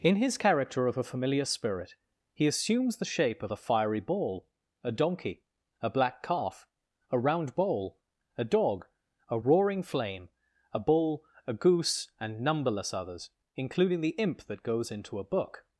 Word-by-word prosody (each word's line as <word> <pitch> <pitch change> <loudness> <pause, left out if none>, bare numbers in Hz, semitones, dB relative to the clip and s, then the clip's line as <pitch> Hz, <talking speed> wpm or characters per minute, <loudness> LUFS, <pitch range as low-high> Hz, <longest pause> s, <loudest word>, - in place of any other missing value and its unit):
In 165 +4 +7
his 245 +4 +2
character 135 - +3
of 120 - 0
a 125 - +1
familiar 130 +3 0
spirit 445 - -2 0.4
he 150 - +3
assumes 230 - +2
the 195 - -3
shape 110 - 0
of 105 0 -4
a 105 - -3
fiery 110 0 +1
ball, 135 - -3 0.3
a 120 -2 -3
donkey, 165 +8 -1 0.4
a - - -1
black - - +1
calf, - - -3 0.4
a 125 - +3
round 145 -1 0
bowl, 100 - 0 0.4
a - - -1
dog, - - +2 0.4
a 115 - 0
roaring 185 - +4
flame, 100 - -4 0.5
a 110 - -1
bull, 155 +4 +3 0.2
a 125 - -2
goose, 170 +7 +3
and 110 +1 -6
numberless 130 -9 0
others, 90 -2 -7 0.3
including 180 +6 +1
the 160 +1 0
imp 200 - -1
that 105 - -9
goes 115 0 -2
into 105 0 -8
a 100 - -5
book. - - -3
135 Hz, 165 wpm, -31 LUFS, 110-170 Hz, 0.5 s, In